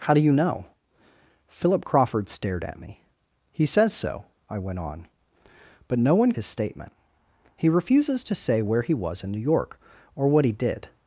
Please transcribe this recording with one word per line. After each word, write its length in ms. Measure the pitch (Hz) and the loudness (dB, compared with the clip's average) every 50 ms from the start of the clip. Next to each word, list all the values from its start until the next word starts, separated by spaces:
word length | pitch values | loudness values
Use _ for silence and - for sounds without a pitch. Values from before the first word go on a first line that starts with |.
"How 140 | - - 151 | 2 2 2
do 60 | 147 | 4
you 100 | 151 151 | 4 4
know?" 340 | 139 143 160 180 - 95 92 - _ _ _ _ _ _ _ _ _ _ _ _ _ _ _ | 2 2 0 -2 -4 -6 -10 -16 _ _ _ _ _ _ _ _ _ _ _ _ _ _ _
Philip 380 | _ - - - 175 196 170 - | _ -10 -2 0 0 0 0 -2
Crawford 420 | - - 139 127 113 - 110 101 | 2 4 4 4 4 0 -4 -4
stared 360 | - - - - 101 92 87 87 | -4 -6 -6 -4 -4 -4 -4 -6
at 160 | 87 - - | -8 -10 -14
me. 220 | 80 - 104 _ _ _ _ _ _ _ _ _ _ _ | -16 -18 -20 _ _ _ _ _ _ _ _ _ _ _
"He 160 | _ - 156 | _ -2 0
says 260 | 147 - 208 220 220 - | 2 4 4 4 4 2
so," 320 | - - 71 - - - _ _ _ _ _ | 0 -2 -2 -6 -8 -14 _ _ _ _ _
I 80 | 107 | -8
went 220 | 104 92 95 92 90 | -8 -6 -6 -6 -6
on; 280 | 85 76 76 80 82 _ _ _ _ _ _ _ _ - _ _ - - _ _ _ | -8 -8 -10 -12 -16 _ _ _ _ _ _ _ _ -20 _ _ -20 -20 _ _ _
"but 120 | _ 123 120 | _ 0 2
no 160 | 120 135 165 | 4 4 4
one 160 | 202 240 254 | 4 4 2
his 140 | 226 117 110 | 0 -2 -4
statement. 480 | - - - 107 101 - - - - _ _ _ _ _ _ _ _ _ _ _ _ _ | -6 -4 -4 -6 -6 -6 -12 -16 -16 _ _ _ _ _ _ _ _ _ _ _ _ _
He 120 | _ - 160 | _ 0 2
refuses 540 | 160 175 165 - 254 285 294 - 269 254 | 2 2 2 4 2 2 2 2 -2 -4
to 120 | - - 202 | -4 -4 -4
say 260 | - - - 117 113 | -4 0 0 0 0
where 220 | 107 104 113 120 | 2 0 0 0
he 100 | 120 - | 0 0
was 300 | 160 120 92 82 87 - | -2 -2 -2 -6 -6 -6
in 80 | - 98 | -6 -6
New 100 | 101 104 | -6 -4
York, 400 | 113 143 160 120 67 - - _ _ - - - - _ _ | 0 0 0 0 0 -4 -12 _ _ -20 -20 -20 -20 _ _
or 120 | - 139 | -2 0
what 180 | 143 147 151 143 | 2 4 4 2
he 80 | 120 | 2
did. 360 | 107 - 127 113 76 - - - _ _ _ | 0 0 -2 -4 -4 -4 -10 -18 _ _ _